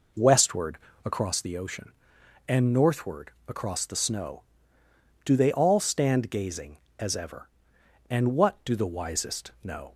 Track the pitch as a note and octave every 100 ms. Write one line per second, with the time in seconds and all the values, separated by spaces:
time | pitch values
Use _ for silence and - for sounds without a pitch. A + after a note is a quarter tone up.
0 | _ - B2 C3 - G2+ D#2+ D2+ - _
1 | A2 - G2+ - F#2+ F2 F#2+ - - _
2 | _ _ - _ - C3 B2 B2 D#3 D3
3 | - D2+ D2 _ - - G#2+ F2 - -
4 | - G#2+ D#2 C2+ _ _ _ _ _ _
5 | _ _ - C3+ C3+ C#3 E3+ G3+ - -
6 | C#3 B2+ A#2+ G#2+ F#2+ E2 C#2+ D2+ _ -
7 | G#2 F2+ E2 - - _ _ _ _ _
8 | _ B2 B2 C3 G3 - - A2+ F#2+ E2+
9 | E2 E2 - - - _ F#2+ C#2+ C#2